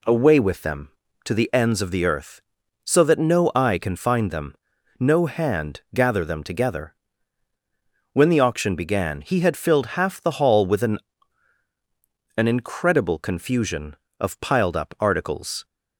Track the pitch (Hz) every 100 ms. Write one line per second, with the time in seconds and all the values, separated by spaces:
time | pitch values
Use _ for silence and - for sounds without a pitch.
0 | - 117 139 156 98 87 78 73 71 _
1 | _ _ - 110 117 127 117 104 95 90
2 | 87 73 - - _ _ _ _ - 180
3 | 151 160 156 175 170 127 127 90 101 87
4 | 120 120 101 85 71 - _ _ _ _
5 | 127 160 165 - 156 90 76 71 _ 110
6 | 127 101 82 78 76 87 123 85 - _
7 | _ _ _ _ _ _ _ _ _ _
8 | _ 127 156 160 123 - 107 92 82 101
9 | 82 73 71 185 175 151 - 147 131 -
10 | 190 - 170 147 139 107 95 101 113 107
11 | _ _ _ _ _ _ _ _ _ _
12 | _ _ _ - 113 120 - - 175 160
13 | 90 80 - 87 - 123 107 78 76 -
14 | _ _ 101 - - 131 95 80 76 -
15 | 104 82 - 76 - - - _ _